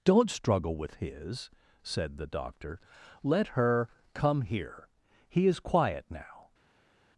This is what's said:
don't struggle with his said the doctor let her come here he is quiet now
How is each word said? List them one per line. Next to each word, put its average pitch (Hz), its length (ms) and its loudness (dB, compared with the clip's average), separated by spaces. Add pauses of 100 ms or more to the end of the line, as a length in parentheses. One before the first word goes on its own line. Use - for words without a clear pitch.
don't 214 280 6
struggle 82 460 0
with 76 180 -8
his 80 560 -10 (320)
said 76 340 -4
the 76 100 -6
doctor 73 540 -8 (420)
let 180 260 0
her 120 400 2 (260)
come 147 280 2
here 92 460 -6 (400)
he 185 180 2
is 180 140 2
quiet 104 480 0
now - 400 -14 (680)